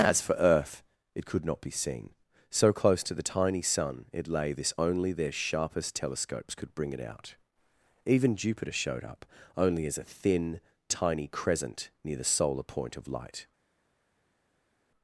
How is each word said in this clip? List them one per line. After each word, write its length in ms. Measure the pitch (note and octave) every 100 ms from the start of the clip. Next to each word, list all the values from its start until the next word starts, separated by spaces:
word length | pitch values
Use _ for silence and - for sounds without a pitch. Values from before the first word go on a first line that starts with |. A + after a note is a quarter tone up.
As 160 | F#2+ E2+
for 140 | -
Earth, 480 | - F2 D#2 C#2+ - _ _ _
it 140 | - -
could 180 | F#2
not 160 | D#2+ D2
be 80 | C#2+
seen. 460 | - D2+ B1 G1+ _ _ _ _
So 240 | - A2
close 300 | - G#2 F2+
to 100 | -
the 80 | D#2+
tiny 400 | - F#2+ F#2 F#2
Sun 460 | - - D2 B1 -
it 160 | - E2
lay 240 | D#2+ D2+
this 220 | C#2 C#2 -
only 340 | E2 F2+ F#2
their 220 | E2+ D2
sharpest 600 | - - D#2+ D#2+ E2+ -
telescopes 600 | - D2 C2 - B1 -
could 180 | - -
bring 200 | - C#2+
it 80 | C2
out. 340 | A#1 G#1+ - - _ _ _ _ _ _ -
Even 300 | C3 B2+ G2+
Jupiter 340 | A2 A2 C#2
showed 320 | - - B1
up 220 | A1+ - - - - -
only 300 | F#2 E2+ D2+
as 120 | C#2+
a 60 |
thin, 560 | - - G2+ F2+ E2 D#2+ _ _ _
tiny 400 | - F2 D#2+ C#2+
crescent 640 | - - E2 C2 G#1 - _
near 140 | D#2 C#2
the 60 |
solar 380 | B1+ - D2 C2+
point 360 | - - B1 -
of 100 | C#2+
light. 380 | B1+ B1+ - - _ _ _ _ _ _ _ _ _ _ _ _ _ _ _